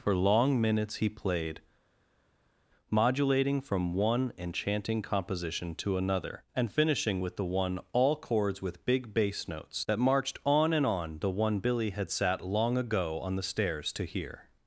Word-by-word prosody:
For 100 Hz, -2 st, +2 dB
long 115 Hz, +8 st, +4 dB
minutes 110 Hz, -1 st, +1 dB
he 110 Hz, -, +1 dB
played, 90 Hz, -7 st, -3 dB, 1.3 s
modulating 135 Hz, +4 st, +3 dB
from 90 Hz, -9 st, -2 dB
one 115 Hz, +6 st, +1 dB
enchanting 100 Hz, +5 st, -2 dB
composition 85 Hz, -4 st, -3 dB
to 95 Hz, +3 st, -2 dB
another, 95 Hz, -1 st, -2 dB
and 120 Hz, -4 st, 0 dB
finishing 140 Hz, -11 st, +2 dB
with 90 Hz, -1 st, -4 dB
the 100 Hz, -, -2 dB
one 90 Hz, 0 st, -1 dB
"all 130 Hz, +5 st, +4 dB
chords 105 Hz, -10 st, -1 dB
with 90 Hz, -2 st, -7 dB
big 125 Hz, -2 st, +1 dB
bass 100 Hz, -2 st, 0 dB
notes" 80 Hz, -4 st, -5 dB
that 105 Hz, -, +1 dB
marched 135 Hz, +2 st, +2 dB
on 150 Hz, +3 st, +5 dB
and 155 Hz, -3 st, +3 dB
on 85 Hz, -9 st, -2 dB
the 95 Hz, +5 st, -1 dB
one 105 Hz, +1 st, 0 dB
Billy 120 Hz, -2 st, +1 dB
had 100 Hz, 0 st, -5 dB
sat 90 Hz, 0 st, 0 dB
long 110 Hz, +6 st, +1 dB
ago 95 Hz, -10 st, -1 dB
on 95 Hz, 0 st, -3 dB
the 95 Hz, -, -4 dB
stairs 90 Hz, -5 st, -1 dB
to -, -, -3 dB
hear. -, -, -8 dB
105 Hz, 165 wpm, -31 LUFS, 95-125 Hz, 1.3 s, on